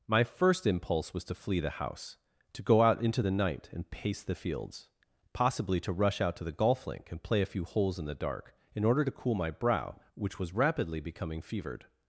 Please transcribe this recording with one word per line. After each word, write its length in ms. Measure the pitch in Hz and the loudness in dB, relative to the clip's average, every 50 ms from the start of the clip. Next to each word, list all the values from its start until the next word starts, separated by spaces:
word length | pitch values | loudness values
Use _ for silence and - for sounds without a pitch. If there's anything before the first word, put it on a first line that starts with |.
| _ | _
My 160 | - 110 113 120 | 4 4 4 4
first 440 | - - - 180 185 180 - - | 2 2 2 4 4 4 4 2
impulse 460 | 110 90 87 - - 87 80 - - - | 2 2 2 0 0 -2 -2 -2 -2 -8
was 100 | 90 - | -8 -6
to 100 | - 90 | -6 -10
flee 240 | - - 104 98 87 | -8 -4 -2 0 0
the 120 | 73 73 | 0 -2
house, 460 | - - 73 60 - - - - - _ _ _ _ _ _ _ - | -4 -4 -6 -6 -6 -10 -14 -16 -18 _ _ _ _ _ _ _ -12
to 80 | - | -8
go 200 | 98 - 113 110 | 4 4 6 8
out 220 | 113 113 110 - 117 | 8 6 6 4 2
into 200 | 113 110 - | 0 0 2
the 100 | 104 95 | 0 2
night 380 | 95 98 101 90 71 - - - | 2 2 0 0 -2 -4 -8 -10
and 180 | - 90 82 _ | -8 -8 -8 _
pace 340 | - - - 107 98 - - | -10 -6 -4 -4 -4 -4 -4
the 120 | - 90 | -6 -6
fields 540 | - - 92 76 60 52 50 - - - _ _ _ _ _ _ _ _ _ _ | -4 -4 -4 -4 -4 -6 -8 -12 -18 -20 _ _ _ _ _ _ _ _ _ _
possibly 460 | - 123 131 - - 107 92 92 87 | 0 0 0 0 0 -2 0 0 0
to 120 | - - | 0 -2
rush 280 | 90 90 101 101 - - | 0 2 2 2 2 2
out 160 | 104 87 85 | -2 -2 -2
to 60 | - 85 | -4 -8
the 80 | 82 | -8
golf 360 | 78 - 110 117 131 - - | -2 2 2 2 2 0 -2
link 240 | - 58 - - - | -8 -8 -8 -10 -12
and 100 | 87 82 | -12 -12
play 200 | - - 113 104 | -4 0 2 2
a 40 | 95 | 2
few 180 | - - 98 85 | 0 -2 -6 -6
holes 360 | - - 110 101 95 90 95 | -2 0 0 0 0 0 -4
in 60 | 78 | -6
the 100 | 73 73 | -6 -6
dark 400 | - 78 73 64 50 - - _ _ _ _ _ | -4 -4 -4 -4 -6 -10 -16 _ _ _ _ _
in 100 | 107 104 | 0 2
order 200 | 110 123 143 147 | 2 4 4 2
to 80 | 131 | -2
cool 220 | - - - 127 113 | -4 -2 -2 -2 0
my 160 | 95 85 80 | 0 0 -2
brow, 500 | 78 _ 120 120 110 78 57 50 - - _ _ _ | -2 _ 0 2 2 0 -2 -6 -12 -14 _ _ _
which 260 | - 107 95 - - | -6 -6 -6 -4 -4
was 140 | 92 87 90 | -6 -4 0
rapidly 460 | 107 131 156 160 - 107 82 80 80 | 2 2 2 2 0 -2 -2 -4 -4
becoming 420 | 76 85 80 - 95 80 80 80 | -6 -6 -6 -6 -6 -4 -4 -6
fevered. 440 | - - 117 101 76 73 60 55 - _ _ _ _ | -6 -6 -8 -6 -6 -6 -10 -10 -12 _ _ _ _